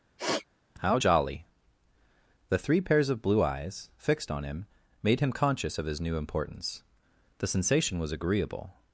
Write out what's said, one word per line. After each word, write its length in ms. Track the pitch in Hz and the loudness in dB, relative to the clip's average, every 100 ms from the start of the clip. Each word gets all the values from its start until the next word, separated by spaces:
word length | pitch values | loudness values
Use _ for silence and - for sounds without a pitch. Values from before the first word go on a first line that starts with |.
| _ _ - - - _ _ - | _ _ -2 -2 -4 _ _ -4
"How 180 | 90 | 0
jolly!" 500 | 123 107 82 69 69 - _ _ _ _ _ _ _ _ _ _ | 2 6 4 4 -6 -14 _ _ _ _ _ _ _ _ _ _
The 100 | 92 | -2
three 220 | - 170 | 2 0
pairs 300 | 185 151 139 | 4 2 4
of 120 | 120 | 0
blue 220 | 98 104 | 2 4
eyes, 460 | 78 67 78 - - _ | 4 0 -8 -10 -18 _
fixed 340 | - 151 - | -2 -2 -2
on 120 | 73 | -4
him, 200 | 71 78 104 _ _ _ | -4 -6 -10 _ _ _
made 160 | 104 113 | 0 2
him 140 | 139 | 0
conscious 480 | - 143 131 78 - | 0 0 0 -4 -4
of 60 | 78 | -6
his 140 | 78 | -4
new 160 | 82 80 | -2 -2
importance 680 | 73 80 71 - - - _ _ _ _ _ _ | -2 -4 -4 -8 -12 -12 _ _ _ _ _ _
The 100 | 98 | -4
sensation 500 | 98 90 147 - 87 | -2 2 2 0 -4
was 140 | 78 | -4
agreeable. 580 | 80 82 104 80 50 92 _ _ | -2 0 0 0 -6 -12 _ _